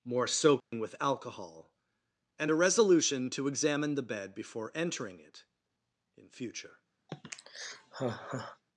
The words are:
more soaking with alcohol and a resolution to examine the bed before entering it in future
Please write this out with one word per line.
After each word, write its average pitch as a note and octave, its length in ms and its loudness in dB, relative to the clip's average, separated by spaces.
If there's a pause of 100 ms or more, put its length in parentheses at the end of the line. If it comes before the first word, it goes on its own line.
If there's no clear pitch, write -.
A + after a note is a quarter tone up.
more B2 240 0
soaking B2 540 2
with A2 220 -6
alcohol G#2 720 -6 (640)
and D#3 140 0
a D#3+ 40 4
resolution E3 760 6
to C#3 160 -2
examine D3 480 0
the C3+ 80 -2
bed G2 320 -8
before A2 400 -10
entering C3 440 -6
it - 240 -20 (720)
in G#2 100 -20
future - 520 -12 (2000)